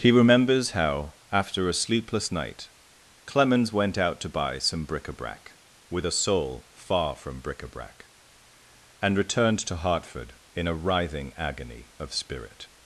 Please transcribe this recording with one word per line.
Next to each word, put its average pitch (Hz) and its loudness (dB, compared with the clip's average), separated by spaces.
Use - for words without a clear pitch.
He 120 8
remembers 123 6
how, 76 0
after 95 0
a 85 -2
sleepless 113 -2
night, 73 -8
Clemens 127 4
went 101 2
out 87 0
to 87 -8
buy 69 -4
some 80 -4
bric 73 -6
a 73 -10
brac, 60 -12
with 85 -2
a 82 -2
soul 69 0
far 80 -2
from 65 -12
bric 69 -8
a 73 -14
brac, - -16
and 98 2
returned 107 2
to - -6
Hartford 80 -4
in 85 -2
a 85 0
writhing 80 -2
agony 65 -10
of 73 -10
spirit. - -10